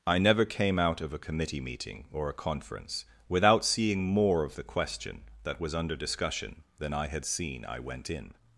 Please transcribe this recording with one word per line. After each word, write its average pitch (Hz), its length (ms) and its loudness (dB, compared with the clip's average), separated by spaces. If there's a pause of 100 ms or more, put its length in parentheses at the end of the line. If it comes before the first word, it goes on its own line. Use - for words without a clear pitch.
I 87 100 4
never 107 280 6
came 98 340 0
out 82 200 2
of 76 140 -6
a 76 60 -8
committee 78 420 -4
meeting 58 500 -10
or 76 160 -4
a 71 60 -4
conference - 720 -6 (240)
without 101 340 8
seeing 104 400 2
more 95 400 4
of 71 140 -6
the 76 80 -8
question - 640 -4 (180)
that 73 160 -4
was 78 160 -2
under 82 220 -2
discussion - 680 -6 (160)
than 73 140 -4
I 76 140 -2
had 73 180 -6
seen 67 400 -6
I 62 160 -8
went 64 280 -10
in. 60 240 -8 (240)